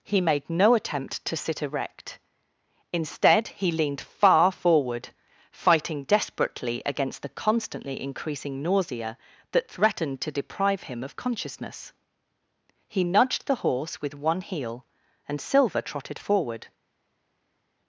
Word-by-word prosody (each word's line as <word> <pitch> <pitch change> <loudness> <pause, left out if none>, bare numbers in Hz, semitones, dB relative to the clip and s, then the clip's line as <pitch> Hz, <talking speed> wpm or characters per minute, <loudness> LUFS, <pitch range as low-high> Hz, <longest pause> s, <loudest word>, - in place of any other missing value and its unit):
He 200 -2 +2
made 150 -5 +1
no 195 +8 +6
attempt 145 - -2
to 165 - -1
sit 160 0 -3
erect. 145 -1 -6 0.7
Instead 170 +7 +4
he 185 -3 -1
leaned 150 -4 -1
far 185 -2 +6
forward, 145 -10 +2 0.4
fighting 160 -3 +2
desperately 125 - 0
against 140 -1 -2
the 140 - -9
constantly 215 - -2
increasing 140 0 -5
nausea 140 - -1 0.3
that - - +1
threatened 160 -11 +1
to 150 -2 -4
deprive 195 +7 0
him 125 -2 -7
of 135 - -10
consciousness. 245 -2 -6 0.9
He 195 -4 0
nudged 200 +9 +3
the 275 -3 0
horse 135 +6 -1
with 145 -1 -4
one 160 +5 -1
heel, 125 - -6 0.4
and 145 0 -4
Silver 275 - +3
trotted 145 -2 -8
forward. 155 - -1
155 Hz, 125 wpm, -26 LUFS, 140-195 Hz, 0.9 s, no